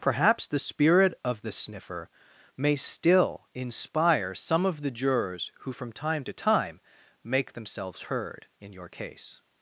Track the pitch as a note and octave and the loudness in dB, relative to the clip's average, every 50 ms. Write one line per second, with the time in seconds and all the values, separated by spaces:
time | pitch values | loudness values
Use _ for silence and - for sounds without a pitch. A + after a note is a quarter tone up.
0 | - C#3 A#2+ B2 D#3 G3 A#3 - - - D3 C#3 - - - - C#3+ D#3 E3+ F#3 | 2 2 2 4 4 4 4 2 -2 -2 -2 -2 -2 -2 0 4 4 6 6 6
1 | G3 F#3 - _ - B2 A#2+ G#2 - A2 - - - - G#2+ F#2+ - - F2+ F2 | 6 4 2 _ -4 -4 -4 -2 -4 -4 -2 -2 -4 -4 -8 -12 -10 -8 -8 -8
2 | E2 - _ _ _ _ - - - _ _ - C3+ D3 D3 C#3 - - - - | -8 -10 _ _ _ _ -20 -20 -20 _ _ -2 0 0 0 0 -2 -6 -6 2
3 | - E3+ F#3 F#3+ D3 F#2+ D#2 - _ _ _ B2 B2+ B2 B2 - - - - D#3 | 4 6 6 6 6 2 0 -8 _ _ _ -8 -4 -2 -2 -4 -4 -2 0 2
4 | E3 F3 D#3 A#2 F#2+ F#2+ F#2+ - - - E3 E3+ F#3 F#3+ E3 D3 D3 C#3+ A#2+ A#2 | 4 4 4 2 0 -4 -4 -4 0 0 2 2 2 0 -2 -2 -4 -4 -4 0
5 | C3 C3+ C3 A#2+ G#2 F#2 F2+ F2 - - _ _ - C3 B2 - C3 A#2 A2 - | 0 2 2 2 0 -2 -4 -8 -8 -10 _ _ -10 -10 -8 -8 -10 -10 -10 -6
6 | D3 D#3 D#3+ D3+ B2+ - C3 - - G#3+ A3 D#3 G2+ F2 E2 - _ _ _ - | -4 -4 -4 -4 -4 -8 -10 0 2 4 4 4 2 -2 -8 -14 _ _ _ -20
7 | _ _ _ _ _ A#2 B2+ C3+ C3+ - _ A#2 A2 - - - G2 F#2 F2+ - | _ _ _ _ _ 0 0 0 0 -2 _ -10 -8 -6 -6 -4 -6 -6 -8 -10
8 | - - C#3 B2 G#2 E2+ - - - _ _ _ G2+ G2+ G2 F#2 F2+ E2+ - - | -6 -4 -4 -4 -4 -6 -10 -12 -18 _ _ _ -18 -16 -12 -12 -14 -14 -10 -10
9 | A2 E2 - - - - - - _ _ _ _ | -10 -10 -10 -12 -14 -14 -14 -16 _ _ _ _